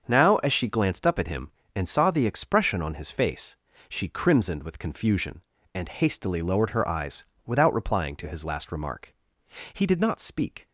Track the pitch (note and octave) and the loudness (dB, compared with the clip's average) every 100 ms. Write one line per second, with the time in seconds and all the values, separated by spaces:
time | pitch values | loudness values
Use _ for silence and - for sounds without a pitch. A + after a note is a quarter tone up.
0 | - B2 E3 G#3+ C3+ - A#2 A2+ G2 - | 4 6 6 4 2 0 0 2 2 2
1 | E3+ E3 E2+ D2 C2+ _ _ G2+ F2+ - | 0 0 -4 -4 -8 _ _ -6 0 2
2 | E3+ D#3 A2 - - G#3 G3 F#2+ D#2 D2+ | 2 4 0 -2 0 0 2 -2 -4 -6
3 | D#2 - G#2+ - - - _ _ - - | -8 0 0 -2 -12 -16 _ _ -12 -8
4 | F#2 - F3+ D3 F#2+ D2+ D2+ - D#2+ - | -6 0 4 4 4 -4 -6 -8 -8 -2
5 | A2 F#2+ - E2 _ _ _ - F2+ - | 2 2 0 -8 _ _ _ -8 -8 0
6 | D#3+ - F#2+ E2+ E2+ F#2+ A2 A2+ - E2 | 0 0 -2 -2 0 2 2 0 -2 -2
7 | D2 - - _ - A#2+ D#3+ - - G2+ | -6 -10 -16 _ -4 2 4 2 0 0
8 | D2+ C#2+ D#2 D#2+ D#2 D2 - D#2+ D2 B1 | 0 -6 -10 -8 -6 -6 -6 -6 -6 -8
9 | - _ _ _ _ - - - G3 F3+ | -14 _ _ _ _ -20 -18 -2 0 2
10 | A3 - - - B2+ - _ | 0 -2 -6 -2 -4 -6 _